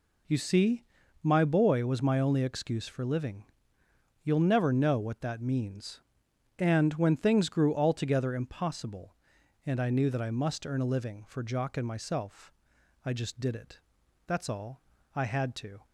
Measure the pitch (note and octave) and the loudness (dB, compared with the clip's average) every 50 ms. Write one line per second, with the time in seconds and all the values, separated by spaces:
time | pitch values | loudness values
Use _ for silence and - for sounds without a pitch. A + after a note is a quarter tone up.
0 | _ _ _ _ _ - D3+ C#3 - - - F3+ F#3+ A3 A#3+ A#3 _ _ _ _ | _ _ _ _ _ -2 -2 -2 0 2 4 4 4 4 0 -2 _ _ _ _
1 | _ _ _ _ - D3+ D3+ D#3 D#3+ D3 D3 F#3 A#3 G#3+ C#3 A#2+ A#2+ B2 C3 A#2 | _ _ _ _ 0 2 4 4 4 4 4 4 4 4 4 2 2 0 0 0
2 | C3+ C#3 C3 C3 C3+ C#3 C#3 C3+ C3 B2+ - - - - A#2 A2 - - - - | 2 2 2 2 2 2 2 2 0 -2 -4 -8 -6 -4 -4 -4 -4 -8 -10 -8
3 | B2+ B2 D3 E3 D3+ B2 G2 G2 G#2 _ _ _ _ _ _ _ _ _ _ _ | -4 -2 -2 -2 -4 -6 -8 -10 -16 _ _ _ _ _ _ _ _ _ _ _
4 | _ _ _ _ _ D3 D3+ D#3 E3 F3+ G#3+ A#3 F#3 C#3+ B2+ B2+ C#3+ D3+ C#3+ A2+ | _ _ _ _ _ 0 2 4 4 4 4 4 4 4 2 4 4 4 2 2
5 | G#2 A2+ A2+ _ - A#2+ A#2 A2+ A#2 B2 C3 B2+ A2+ G2+ F#2+ G2+ - - - - | 0 -4 -6 _ -6 -8 -6 -6 -4 -2 -2 -2 -2 -4 -8 -12 -14 -16 -18 -18
6 | _ _ _ _ _ _ _ _ _ _ _ - F#3 E3+ E3 D#3+ D3+ D#3 D3+ D3+ | _ _ _ _ _ _ _ _ _ _ _ -2 2 4 4 4 4 2 2 2
7 | E3 E3 D#3+ - - G#3+ A3+ A3 F3 - - E3+ D3+ D3 D3+ D3 D3 D#3+ D#3 - | 4 2 2 4 2 4 4 4 2 2 2 2 2 4 4 2 2 2 2 0
8 | D#3 C#3 C#3 C3+ B2+ B2+ B2 B2+ B2+ - - - F#3 E3 - - - A#2 G#2 F#2+ | 0 0 0 0 0 -2 -4 -4 -6 -8 -6 -6 -6 -6 -4 -6 -10 -10 -10 -12
9 | F#2+ - _ _ _ _ _ _ _ _ _ _ _ C#3+ C3+ B2 B2 B2 B2 C3 | -14 -18 _ _ _ _ _ _ _ _ _ _ _ -4 -2 -2 0 0 2 2
10 | C#3 C#3 B2+ A#2+ A#2 A2+ A2+ A#2+ C#3+ D#3+ - - - D#3 C#3 C3 C3 B2 C3 C3 | 2 2 0 -2 -4 -2 -2 -2 -2 -2 -4 -6 -8 -6 -2 -2 0 0 0 -2
11 | A#2 A#2 G2+ G2+ G#2 - - C3 A#2+ A2+ B2+ B2+ B2+ C3+ - C#3 A#2+ A#2 A2+ A2 | -4 -6 -12 -12 -18 -12 -10 -8 -6 -4 -4 -4 -4 -4 -4 -6 -4 -4 -6 -8
12 | - - F3+ C#3 G#2 G2+ - - - - _ _ _ _ _ _ _ _ _ _ | -6 -4 -4 -4 -4 -6 -14 -20 -20 -20 _ _ _ _ _ _ _ _ _ _
13 | _ B2+ B2+ A#2 A#2 - - - A#2+ B2+ A2 G#2+ - _ - _ _ _ _ _ | _ -6 -4 -4 -4 -6 -6 -4 -4 -4 -4 -4 -12 _ -20 _ _ _ _ _
14 | _ _ _ _ _ - F3 E3+ - - A2 G2+ G2+ A#2 C3+ _ _ _ _ _ | _ _ _ _ _ -6 -6 -4 -4 -6 -8 -6 -8 -12 -14 _ _ _ _ _
15 | _ _ _ C#3+ C3+ G#2 A2 C#3 C3+ C3 B2 - - G2+ G2 G2+ - _ | _ _ _ -4 -4 -2 0 -2 -2 -2 -4 -10 -14 -14 -16 -18 -20 _